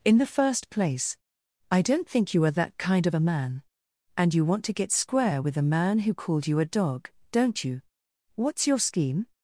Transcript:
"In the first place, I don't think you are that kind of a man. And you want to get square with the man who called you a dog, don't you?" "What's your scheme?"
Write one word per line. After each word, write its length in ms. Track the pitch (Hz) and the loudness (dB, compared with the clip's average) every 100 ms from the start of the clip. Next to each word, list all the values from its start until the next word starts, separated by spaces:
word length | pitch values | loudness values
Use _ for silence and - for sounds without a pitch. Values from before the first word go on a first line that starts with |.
"In 140 | 214 226 | 6 4
the 80 | |
first 440 | 269 - 269 247 - | 4 0 0 0 -4
place, 440 | 214 180 131 - - _ _ _ _ _ | -2 -2 -2 -6 -8 _ _ _ _ _
I 140 | 185 | 2
don't 260 | 180 302 349 | 2 0 0
think 240 | 240 196 | 0 2
you 100 | 175 | 2
are 60 | 160 | 2
that 260 | 151 165 - | 2 -4 -4
kind 260 | 175 185 | 0 2
of 100 | 175 | 2
a 60 | 160 | 2
man. 440 | 165 160 127 131 _ _ _ _ _ - | 0 0 -4 -8 _ _ _ _ _ 0
And 180 | 175 | 2
you 140 | 160 156 | 2 2
want 180 | 208 - | 0 -4
to 80 | |
get 180 | - 196 | -6 -4
square 500 | - - 262 240 143 | -4 -2 0 0 0
with 140 | 143 147 | -2 0
the 60 | |
man 380 | 147 160 185 220 | 0 2 0 0
who 140 | 208 | -2
called 320 | 190 - 156 147 | -4 -2 -2 0
you 140 | 151 | 0
a 60 | 160 | 0
dog, 440 | 214 170 127 - _ _ | 0 -2 -4 -10 _ _
don't 320 | 233 254 214 | 0 0 -2
you?" 180 | 131 127 _ _ _ _ _ | -6 -8 _ _ _ _ _
"What's 320 | - 254 - 294 | -6 -6 -2 -2
your 120 | 269 | 0
scheme?" 480 | - 185 135 147 233 _ | 0 -2 -2 -2 -6 _